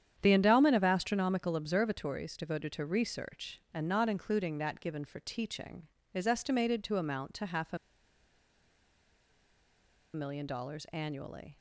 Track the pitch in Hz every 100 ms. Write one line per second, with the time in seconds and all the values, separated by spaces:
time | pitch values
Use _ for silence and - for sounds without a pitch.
0 | _ _ 202 196 202 240 294 233 185 185
1 | - 202 185 185 180 160 151 180 220 -
2 | 147 135 156 - 156 151 151 - 147 202
3 | 233 - - - - - _ 160 160 202
4 | 226 196 - 214 180 151 151 - 170 151
5 | 147 - - - 226 - - 180 160 _
6 | _ 185 196 240 - 254 233 233 - 202
7 | 156 135 135 - 196 165 160 175 _ _
8 | _ _ _ _ _ _ _ _ _ _
9 | _ _ _ _ _ _ _ _ _ _
10 | _ 156 139 143 143 127 131 147 - 160
11 | 156 139 - - - 147